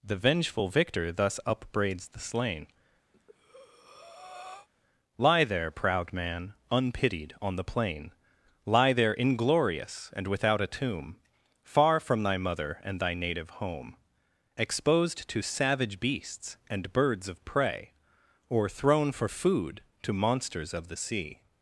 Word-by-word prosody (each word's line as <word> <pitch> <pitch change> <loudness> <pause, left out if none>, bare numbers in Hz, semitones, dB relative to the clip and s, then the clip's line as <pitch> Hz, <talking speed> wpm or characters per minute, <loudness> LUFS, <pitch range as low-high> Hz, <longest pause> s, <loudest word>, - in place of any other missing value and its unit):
The 105 0 -3
vengeful 135 - +2
victor 90 - +1
thus 100 +3 0
upbraids 100 -4 -2
the - - -18
slain: 120 +2 -3 2.5
"Lie 165 -2 +7
there, 85 - -2
proud 90 +1 -1
man, 85 +2 -5 0.2
unpitied, 120 - 0
on 95 -3 -3
the 95 - -4
plain; 90 -11 -3 0.5
Lie 125 +5 +6
there, 115 -3 +4
inglorious, 130 +6 +1
and 100 -1 -6
without 105 +1 +2
a - - +1
tomb, - - -6 0.4
Far 160 +2 +5
from 120 -7 0
thy 100 -2 +1
mother 90 -2 -4
and 95 -1 -7
thy 90 -2 +1
native 85 -1 -4
home, - - -8 0.6
Exposed 165 +2 +2
to 110 - -3
savage 130 -8 0
beasts, 130 +3 -4
and 95 -2 -5
birds 120 -7 +1
of 90 - -12
prey, - - -1 0.6
Or 110 -3 +2
thrown 145 +5 +3
for - - -2
food 185 0 0 0.2
to - - -2
monsters 105 -6 -1
of 85 -1 -6
the - - -11
sea." 95 -10 -5
105 Hz, 130 wpm, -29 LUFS, 90-130 Hz, 2.5 s, Lie